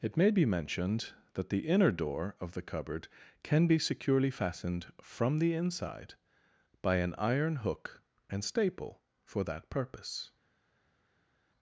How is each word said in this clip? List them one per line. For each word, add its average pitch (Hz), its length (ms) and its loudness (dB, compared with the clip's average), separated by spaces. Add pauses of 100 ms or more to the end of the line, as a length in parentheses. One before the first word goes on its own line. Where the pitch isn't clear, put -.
It 110 160 -2
may 190 140 6
be 190 140 6
mentioned 92 680 0 (200)
that - 160 -2
the - 180 0
inner 175 240 4
door 80 480 -4
of 87 140 -8
the 87 100 -8
cupboard 78 460 -6 (340)
can 160 240 4
be 160 120 4
securely 135 520 0
fastened 87 720 -4
from 135 380 -2
the 165 160 0
inside 170 600 -6 (640)
by 92 160 4
an 87 220 0
iron 143 380 0
hook - 440 -4 (280)
and 101 160 -4
staple - 580 -4 (220)
for - 180 -2
that 80 260 -6
purpose. - 600 -8 (1300)